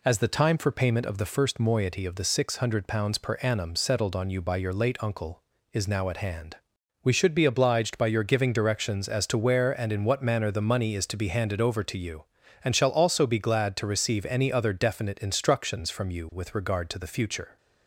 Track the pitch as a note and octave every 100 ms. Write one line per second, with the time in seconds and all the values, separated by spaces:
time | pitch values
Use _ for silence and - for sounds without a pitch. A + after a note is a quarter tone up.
0 | C3 A#2 A#2 - D#3 E3 D3 - B2+ A#2
1 | - G2+ G2 - C3+ - A2+ A2+ F#2+ G2+
2 | F#2 F2+ F#2 - C#3 - B2 G#2+ - A2
3 | G#2 G#2 - - B2+ A2+ E2 E2+ - B2+
4 | G#2 F#2 F#2+ F#2+ F2 F#2 F#2+ F#2+ A#2+ B2
5 | G#2+ - E2 - _ _ _ A#2 G2 G2
6 | F#2+ E2+ G2+ E2 D#2+ - _ _ _ _
7 | C3 A#2+ F#3+ D#3 D3+ B2 B2+ A#2 A2 -
8 | A2+ A2 G#2 B2+ C3 A2+ G#2+ G#2+ - G2
9 | G2 A2 - A2+ A#2+ B2+ B2+ C3+ A2+ G#2+
10 | G#2 C3+ A#2+ A#2 G#2+ G#2 G#2+ B2 A2 G2+
11 | - G#2 G#2 A2+ A2+ G2+ A#2+ A2 G2 G2
12 | F2 D#2 - _ - - C3 - C3+ D3
13 | F3 - C3+ A2+ A2+ A2 G#2 G2 G#2 G2+
14 | - A2 - B2+ C3+ B2 A2 F#2+ A#2 -
15 | G#2 G2+ G2+ - - C3+ - F2+ E2 -
16 | F#2+ F2 D#2+ F2 F2 G#2+ F#2+ F#2 E2+ F#2+
17 | F2+ - A2 - - _ _ _